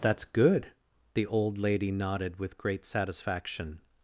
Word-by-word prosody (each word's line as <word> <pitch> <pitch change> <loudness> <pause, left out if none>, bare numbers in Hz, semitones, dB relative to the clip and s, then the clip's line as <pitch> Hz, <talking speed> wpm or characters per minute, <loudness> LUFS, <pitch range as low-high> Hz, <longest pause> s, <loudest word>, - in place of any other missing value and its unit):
"That's - - +2
good," - - +5 0.5
the 110 - +2
old 105 -1 0
lady 100 -1 +1
nodded 95 -1 -3
with 95 -1 -6
great 100 -1 -3
satisfaction. 85 -4 -3
100 Hz, 135 wpm, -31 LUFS, 95-105 Hz, 0.5 s, good